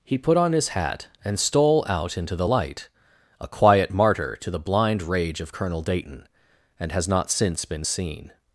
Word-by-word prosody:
He 135 Hz, -, -2 dB
put 160 Hz, +6 st, +3 dB
on 175 Hz, -1 st, +3 dB
his 155 Hz, -4 st, +2 dB
hat -, -, -4 dB, 0.2 s
and 100 Hz, -1 st, -4 dB
stole 150 Hz, -, +4 dB
out 90 Hz, -3 st, -3 dB
into 90 Hz, 0 st, -5 dB
the 90 Hz, 0 st, -1 dB
light, -, -, -2 dB, 0.5 s
a -, -, -11 dB
quiet 100 Hz, -2 st, +5 dB
martyr 105 Hz, +1 st, +2 dB
to -, -, -8 dB
the 90 Hz, -, -5 dB
blind 105 Hz, +4 st, +1 dB
rage 85 Hz, -2 st, -3 dB
of 80 Hz, -1 st, -10 dB
Colonel 85 Hz, -4 st, -5 dB
Dayton, 80 Hz, -6 st, -6 dB, 0.5 s
and 85 Hz, -2 st, -6 dB
has 90 Hz, +1 st, -2 dB
not 95 Hz, -2 st, 0 dB
since 95 Hz, -8 st, 0 dB
been 75 Hz, 0 st, -7 dB
seen. 85 Hz, -1 st, -4 dB
95 Hz, 190 wpm, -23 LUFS, 85-110 Hz, 0.5 s, quiet